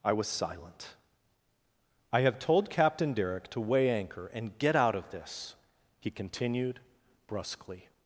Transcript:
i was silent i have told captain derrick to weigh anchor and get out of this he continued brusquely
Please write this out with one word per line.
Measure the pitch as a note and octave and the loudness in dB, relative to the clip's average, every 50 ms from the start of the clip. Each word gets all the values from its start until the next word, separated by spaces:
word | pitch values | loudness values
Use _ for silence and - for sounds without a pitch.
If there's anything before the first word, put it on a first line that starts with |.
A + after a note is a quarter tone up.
| - | 2
i | G#2 G#2+ | 0 0
was | G#2+ G#2 | 0 -2
silent | - - - F#2+ D#2+ E2+ E2 C#2+ - - - - - - _ _ _ _ _ _ _ _ _ _ _ _ _ _ _ _ _ _ _ _ _ _ _ | -4 -4 -4 -4 -4 -6 -10 -14 -18 -18 -18 -18 -20 -20 _ _ _ _ _ _ _ _ _ _ _ _ _ _ _ _ _ _ _ _ _ _ _
i | - A#2+ | 2 4
have | C3 C3 A2+ C3 | 4 4 2 2
told | - - D#3+ F#3+ G3+ - | 2 4 4 4 4 2
captain | - - D#3+ D#3 - - E3+ D3 B2+ | 2 4 4 4 4 2 -2 0 2
derrick | G#2+ F#2+ F2+ F#2 F#2 - - | 0 0 0 -2 -6 -8 -8
to | - B2 | -6 -4
weigh | A2 G#2+ B2+ C3+ C3 B2+ | 0 2 4 4 4 4
anchor | A#2 G#2+ G2 E2+ - F2+ F2+ | 2 0 -2 -6 -8 -12 -12
and | - - A2+ A#2 G#2+ F#2 | -8 -8 -8 -8 -8 -6
get | - C#3+ D3 D#3 | 0 0 2 4
out | D3+ B2 A2+ G#2 | 4 4 4 2
of | F#2+ E2+ - | -2 -6 -8
this | - F2 D#2 - - - - - - _ _ _ _ _ _ _ _ _ | -12 -12 -12 -12 -12 -12 -14 -14 -16 _ _ _ _ _ _ _ _ _
he | - A2 | -6 -6
continued | - - G2+ F#2 - - B2+ A#2+ A#2+ B2 B2+ B2+ B2 - - _ _ _ _ _ _ _ _ | -6 -6 -10 -10 -4 -2 -2 -2 0 0 -2 -4 -6 -8 -16 _ _ _ _ _ _ _ _
brusquely | - G#2+ G2+ - - - - - - F#2 F#2 - - _ _ _ | -8 -6 -6 -6 -8 -12 -14 -12 -14 -14 -14 -16 -20 _ _ _